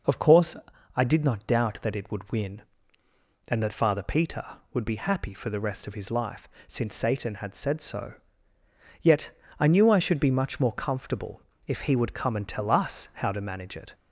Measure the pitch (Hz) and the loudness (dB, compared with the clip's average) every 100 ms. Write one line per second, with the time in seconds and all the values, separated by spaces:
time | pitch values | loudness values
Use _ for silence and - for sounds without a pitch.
0 | - 135 - 165 170 - - _ _ - | -2 0 8 8 6 -6 -16 _ _ -2
1 | 123 156 147 107 - 120 117 - 110 101 | 2 2 2 -2 0 2 2 -2 -4 -4
2 | 98 101 98 113 98 101 _ _ _ _ | -6 -8 -4 -4 -4 -10 _ _ _ _
3 | _ _ _ _ - 113 110 - 110 98 | _ _ _ _ -4 -2 -2 0 0 0
4 | - 156 165 - - - _ 123 110 107 | -2 -2 -2 -6 -12 -18 _ -4 -4 -4
5 | - 190 - 98 113 101 104 101 - 101 | -2 -2 -4 -6 -6 -4 -4 -6 -10 -10
6 | 95 117 110 90 - - - - 110 - | -4 -4 -4 -10 -20 -20 -10 -6 -4 -2
7 | 117 135 117 104 101 - 139 156 - 101 | 0 0 -4 -6 -8 -4 -2 -2 -4 -6
8 | - - _ _ _ _ _ _ - - | -10 -16 _ _ _ _ _ _ -20 2
9 | 165 147 - _ - - 151 180 226 202 | 4 4 2 _ -20 0 4 6 6 6
10 | - 156 139 131 135 - 127 - - 131 | 2 2 4 2 -2 0 0 0 -4 -4
11 | - 107 98 - _ _ - 131 - 131 | -4 -6 -6 -12 _ _ -8 -6 0 2
12 | 117 - 131 107 101 - 104 143 165 - | 0 -2 -2 -2 -4 -4 2 2 0 -6
13 | - - 110 101 101 95 92 - - - | -10 -4 -4 -2 -6 -8 -10 -14 -16 -20
14 | _ | _